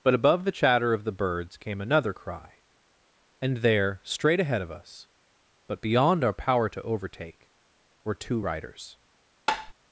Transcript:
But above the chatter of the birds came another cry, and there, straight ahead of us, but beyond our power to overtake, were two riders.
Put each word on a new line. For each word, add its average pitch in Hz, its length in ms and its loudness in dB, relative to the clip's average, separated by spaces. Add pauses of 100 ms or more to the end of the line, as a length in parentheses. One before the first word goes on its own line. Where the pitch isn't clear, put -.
But 127 120 4
above 151 300 2
the 196 60 0
chatter 120 420 2
of 104 100 -2
the 107 80 -2
birds 87 460 -4
came 101 220 -8
another 117 340 0
cry, - 480 -14 (800)
and 131 180 -2
there, 104 460 2
straight 165 360 0
ahead 143 220 -2
of 87 100 -8
us, - 360 -18 (600)
but 104 140 -6
beyond 135 420 4
our 110 100 2
power 120 360 0
to - 120 -8
overtake, 98 720 -8 (520)
were 107 120 -4
two 117 260 -4
riders. 80 600 -8 (920)